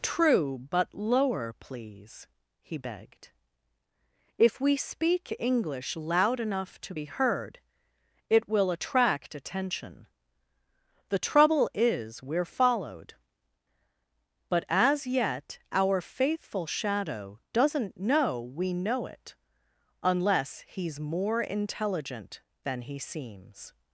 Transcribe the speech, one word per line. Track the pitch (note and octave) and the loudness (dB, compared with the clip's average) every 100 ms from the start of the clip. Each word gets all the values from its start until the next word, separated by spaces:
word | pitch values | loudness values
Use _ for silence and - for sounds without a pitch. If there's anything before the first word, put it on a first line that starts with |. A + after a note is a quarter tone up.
"True | - - E4 A#3 C#3+ C3 | -4 2 6 6 4 -4
but | C3+ F3+ - | -2 0 0
lower, | - G#3+ B3 C#4 E3+ A2+ | -2 0 2 2 0 -4
please!" | - - B2+ A2 G2+ G#2 - - _ _ _ | -8 -12 -10 -10 -14 -18 -20 -20 _ _ _
he | _ D#3 | _ -6
begged. | B2+ G2 A2+ _ - _ _ _ _ _ _ _ _ _ _ - | -6 -10 -14 _ -20 _ _ _ _ _ _ _ _ _ _ 4
"If | A#3 - | 4 4
we | C#4 C#4+ | 0 0
speak | - - E4 F4+ - - | -2 -2 0 0 -2 -4
English | B3 B3+ F3 C3 - E3 | 0 0 0 -6 -6 -6
loud | D#3 E3+ G#3 B3 | -2 2 2 0
enough | A3 G3 F#3+ - | -2 -4 -6 -12
to | - | -10
be | E3 D3 | -8 -8
heard | - C4 D3+ G#2 - _ _ _ _ _ _ _ | 0 0 0 -6 -14 _ _ _ _ _ _ _
it | A3 A3 | 2 4
will | G#3+ F#3 | 2 2
attract | E3+ - B3+ A#3 D3 - | 0 0 2 4 2 -6
attention... | C#3+ - F#3+ F#3+ - G2 E2+ G#2+ _ _ _ _ _ _ _ _ _ _ | -12 -8 -6 -4 -6 -10 -16 -20 _ _ _ _ _ _ _ _ _ _
The | D4 | -2
trouble | - D4 D4+ D#4 B3+ | 4 6 8 6 2
is, | - A#3+ D#3 A2 A2+ | 2 2 2 -4 -10
we're | C3 E3 | -4 -2
followed. | F3 - B3+ A#3 B2+ F2 F2 - _ _ _ _ _ _ _ _ _ _ _ _ _ | -2 2 2 4 -4 -10 -14 -20 _ _ _ _ _ _ _ _ _ _ _ _ _
But | E3+ - | -2 2
as | F3 A#3+ D4 B3 | 2 2 2 -2
yet | B3+ F#3+ C3 - - _ | 0 0 -4 -8 -20 _
our | F#3+ F#3+ F#3+ | 0 2 0
faithful | - - C4+ D#4+ - G3 | -4 -2 0 0 -6 -6
shadow | D#3+ - G#3 G3+ F#3 A2 G2 G#2 _ | -4 -4 -2 -2 -4 -6 -10 -14 _
doesn't | A3+ D4 D4+ G3+ - | 2 2 2 -4 -4
know | G3+ D4 A#3 B2 | 0 2 2 -2
we | A#2+ C#3 F#3 | -6 -4 -2
know | F3 F#3+ B3+ | -2 -2 -2
it | D#3+ - - - _ _ _ _ _ _ | -4 -10 -18 -20 _ _ _ _ _ _
unless | F#3 F3+ F#3+ E3+ C#3 - | 0 2 4 2 0 -12
he's | - - E3+ C#3+ | -12 -6 -6 -4
more | D3+ E3+ G3+ A3+ | -4 -2 -2 -2
intelligent | G#3+ G#3 G#3 - G#3+ F3+ C#3 A#2+ F#2+ - _ _ | -2 -4 -4 -4 -2 -2 -4 -10 -10 -18 _ _
than | C#3 B2 | -6 -6
he | A#2+ C#3 | -6 -8
seems. | - D#3+ B2 G2 F#2+ G2+ - _ _ | -8 -8 -10 -12 -18 -20 -20 _ _